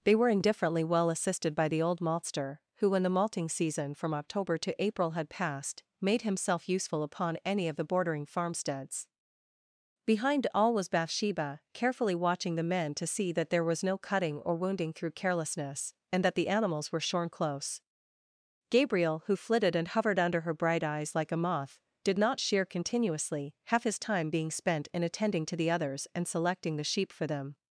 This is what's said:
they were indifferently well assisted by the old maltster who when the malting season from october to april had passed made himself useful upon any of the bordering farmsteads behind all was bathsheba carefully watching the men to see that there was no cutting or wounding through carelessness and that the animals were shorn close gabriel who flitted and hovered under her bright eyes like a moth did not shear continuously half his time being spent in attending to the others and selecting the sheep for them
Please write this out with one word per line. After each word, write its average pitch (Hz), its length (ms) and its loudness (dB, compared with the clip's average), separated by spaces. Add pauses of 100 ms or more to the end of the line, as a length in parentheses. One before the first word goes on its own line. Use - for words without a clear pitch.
they 208 120 6
were 240 140 4
indifferently 190 540 2
well 170 280 4
assisted 165 420 -2
by 156 140 2
the 156 140 0
old 170 200 0
maltster 160 600 -4 (140)
who 202 140 2
when 190 140 4
the 185 60 2
malting 185 400 0
season 151 440 -2
from 156 220 -2
october 170 420 -2
to - 260 -4
april 190 280 0
had 160 180 -4
passed 143 540 -6 (160)
made 202 240 2
himself 190 440 -2
useful 180 360 -2
upon 165 420 -4
any 190 220 0
of 156 80 -2
the 165 80 -2
bordering 165 420 0
farmsteads 170 840 -4 (1000)
behind 240 480 2
all 220 180 4
was 196 160 0
bathsheba 165 720 -2 (120)
carefully 240 420 0
watching 175 400 0
the 165 80 0
men 165 320 0
to 170 100 -4
see 180 280 -2
that 160 180 0
there 170 120 4
was 165 200 0
no 190 160 0
cutting 170 400 -2
or 170 160 0
wounding 175 360 -2
through 160 200 -4
carelessness 160 840 -4 (180)
and 185 140 2
that 180 80 4
the 175 140 0
animals 180 440 0
were 165 80 0
shorn 170 300 -2
close 147 520 -4 (920)
gabriel 175 560 4
who 202 80 4
flitted 208 400 2
and 170 140 0
hovered 220 280 2
under 175 240 2
her 165 140 -2
bright 165 280 2
eyes 151 300 -4
like 156 180 -2
a 165 60 0
moth 165 420 -2 (240)
did 190 140 2
not 226 240 2
shear 196 240 2
continuously 165 920 -2 (100)
half 233 200 0
his 175 140 -2
time 170 320 -2
being 160 200 0
spent 156 440 -2
in 175 100 0
attending 180 400 0
to 165 140 -6
the 165 120 2
others 147 460 -2
and 170 100 -2
selecting 170 520 -2
the 151 60 -4
sheep - 280 -2
for - 140 -4
them 143 300 -6 (180)